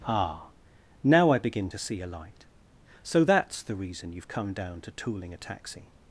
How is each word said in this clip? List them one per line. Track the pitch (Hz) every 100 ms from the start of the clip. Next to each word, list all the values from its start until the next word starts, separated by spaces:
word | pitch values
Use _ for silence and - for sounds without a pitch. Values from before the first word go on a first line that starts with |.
"Ah, | - 110 87 78 - _ _ _ _ _
now | 131 165 170
I | 127
begin | 117 107 95
to | 101
see | - 101
a | 90
light! | 85 85 - - _ _ _ - -
So | - 170
that's | 165 196 - -
the | - 98
reason | 95 87 87
you've | 87 -
come | - 101
down | 95 92 85
to | -
tooling | - 123 101 87
a | 85
taxi. | - 98 - 87 - _ _